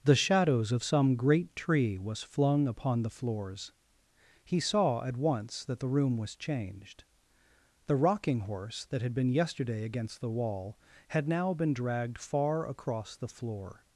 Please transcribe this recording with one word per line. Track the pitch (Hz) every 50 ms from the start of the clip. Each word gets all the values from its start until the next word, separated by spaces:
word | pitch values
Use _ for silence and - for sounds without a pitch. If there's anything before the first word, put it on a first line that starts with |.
| -
The | 147 139
shadows | - - - 196 190 180 156 135 117 110 104
of | 123 120 -
some | - 156 147 135 135 127
great | 117 120 139 151 170 175 - _
tree | - - - 165 147 123 110 98 92
was | 92 107 107 - -
flung | - - 143 143 139 143 143 147
upon | 127 113 - - 135 120 117 113
the | 110
floors. | - - 131 120 110 104 101 95 95 101 - - _ _ _ _ _ _ _ _ _ _ _ _ _ _ _
He | - 175 175
saw, | - - - 208 196 147 120 117 120
at | 131 127
once, | 120 143 160 139 110 104 117 - - -
that | - 127 -
the | -
room | 127 131 143 143 131 120
was | 113 107 - -
changed. | _ - - 147 127 104 92 98 95 101 - - - - _ _ _ _ _ _ _ _ _ _ _ _ _ _ _ _
The | - 147
rocking | 131 143 175 208 208 - 156 131 117
horse | 101 101 104 92 95 117 - - -
that | _ 143 127 117
had | 123 120
been | 131 131 127
yesterday | 123 151 170 160 - - 135 117 113 107 107
against | 113 113 123 113 110 - -
the | - 117
wall | 113 120 120 113 101 95 92 101 - _ _ - - - - _
had | - 160 147
now | 151 165 170 180 190 180
been | 151 170 156 139
dragged | 120 123 123 120 120 120 120 117
far | - - - - 143 139 147 156 160 160
across | - 131 - - 139 117 110 104 - -
the | - 127
floor. | 117 - - 120 117 110 101 95 92 - - _ _ _